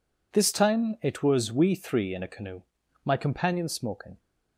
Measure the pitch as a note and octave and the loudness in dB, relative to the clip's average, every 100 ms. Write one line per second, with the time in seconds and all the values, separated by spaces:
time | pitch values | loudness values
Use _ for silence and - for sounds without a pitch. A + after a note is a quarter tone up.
0 | _ _ _ G#3+ G3+ - G#3 A3 A3+ A3 | _ _ _ 2 2 2 2 2 -2 -2
1 | C#3 - C#3+ C3+ A2 A#2 F#3 F#3 - B2 | -4 0 2 2 2 2 4 2 0 0
2 | F#2+ F#2 F#2 - G2 F#2 _ _ _ _ | 0 -4 -8 -8 -10 -10 _ _ _ _
3 | - C3+ D3 - F3+ F3 E3 - A#2 F#2 | -2 0 0 0 0 0 -4 -4 -6 -8
4 | - - _ _ _ | -12 -18 _ _ _